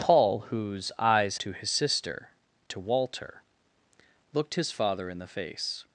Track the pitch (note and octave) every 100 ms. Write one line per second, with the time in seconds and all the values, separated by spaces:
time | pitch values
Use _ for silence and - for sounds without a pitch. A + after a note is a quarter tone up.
0 | - E3 G#2+ G#2 - A2+ G#2 G2 - -
1 | A2+ G#2+ G2+ - G#2 - - - D3 -
2 | - - - _ _ _ _ - F#2+ B2+
3 | B2+ - - - _ _ _ _ _ _
4 | _ _ _ D3 D3+ - D#3+ - G#2+ F#2+
5 | F#2 F2+ F2+ - D#2+ E2 - - -